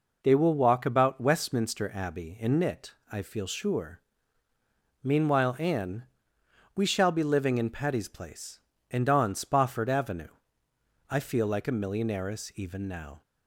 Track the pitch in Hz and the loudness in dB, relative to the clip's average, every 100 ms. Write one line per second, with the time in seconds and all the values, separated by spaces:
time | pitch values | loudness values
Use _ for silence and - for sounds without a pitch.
0 | _ _ 135 139 165 151 120 127 135 127 | _ _ 4 6 6 4 4 4 2 4
1 | 131 - 120 160 - 123 110 - 101 101 | 2 2 0 0 0 -2 -2 -4 -6 -4
2 | 90 82 80 95 113 147 170 - - _ | -6 -6 -12 -4 0 2 0 -4 -16 _
3 | _ 104 - 113 92 - 208 147 78 85 | _ -10 -6 -6 -6 -4 -2 -4 -6 -16
4 | _ _ _ _ _ _ _ _ _ _ | _ _ _ _ _ _ _ _ _ _
5 | 131 147 156 139 127 131 170 139 92 104 | 0 2 4 2 2 0 -2 -2 -4 -8
6 | 123 _ _ _ _ _ _ - 202 - | -14 _ _ _ _ _ _ -2 -2 4
7 | 185 165 151 143 135 123 113 113 143 127 | 2 2 2 2 2 0 -2 -4 -4 -4
8 | 92 - 85 - - - _ _ _ 123 | -6 -12 -14 -14 -18 -18 _ _ _ -2
9 | 123 143 110 95 - 139 127 - 113 135 | 4 4 4 -2 0 2 2 0 0 0
10 | - 87 78 _ _ _ _ _ _ _ | -2 -8 -10 _ _ _ _ _ _ _
11 | _ 139 - 123 107 104 - 117 98 104 | _ -6 -2 -2 0 0 -2 -2 -2 -2
12 | 113 101 95 107 - - 95 98 98 87 | -2 -2 -4 -8 -10 -10 -8 -6 -8 -8
13 | 73 69 _ _ | -12 -16 _ _